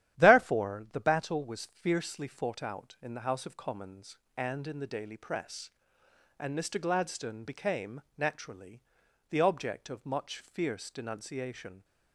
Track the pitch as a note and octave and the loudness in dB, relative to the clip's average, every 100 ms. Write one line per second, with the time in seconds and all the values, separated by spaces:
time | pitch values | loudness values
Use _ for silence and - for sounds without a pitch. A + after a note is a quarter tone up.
0 | _ - F3+ B3 - A#2 G2 G2+ A2 C#3 | _ 10 12 12 8 0 0 -4 -6 2
1 | D#3 D#3+ - D#3 C3 A2+ - - E3+ E3+ | 4 4 2 -4 -4 -10 -12 -4 0 0
2 | - - C#3 - B2 A2+ A#2 G2 - - | 0 -8 -10 -4 -6 -4 -6 -8 -12 -14
3 | B2 A#2+ B2 C3 - - - G#2 F#2+ F#2+ | -10 -4 -2 -2 -4 -8 -8 -6 -10 -14
4 | F#2+ - _ - B2+ C#3 C#3+ D3 C#3+ A2 | -18 -20 _ -4 -4 -4 -6 -8 -6 -6
5 | G#2+ A2 - G#2+ - - - _ _ _ | -8 -14 -6 -8 -6 -14 -14 _ _ _
6 | _ _ _ _ C#3+ D3 D#3+ G3+ E3 F3+ | _ _ _ _ -6 -4 -4 -4 0 0
7 | F3 - B2 A2 A2+ - G3+ D3+ G2+ B2+ | 0 -6 -8 -8 -12 -4 -2 -2 -6 -12
8 | _ - D3 - - F#2+ F#2 A#2 _ _ | _ -2 -2 -2 -14 -14 -18 -20 _ _
9 | _ _ _ D#3 F3 D3 B2 - - B2 | _ _ _ 4 4 4 -4 -6 -10 -10
10 | C#3 C3+ - - - - E3 G#2 - - | -4 -6 -4 -14 -10 -2 -2 -2 -8 -10
11 | A#2 A2 - C3+ B2+ A#2 G#2 F#2 _ _ | -8 -8 -8 -6 -6 -8 -14 -16 _ _
12 | _ | _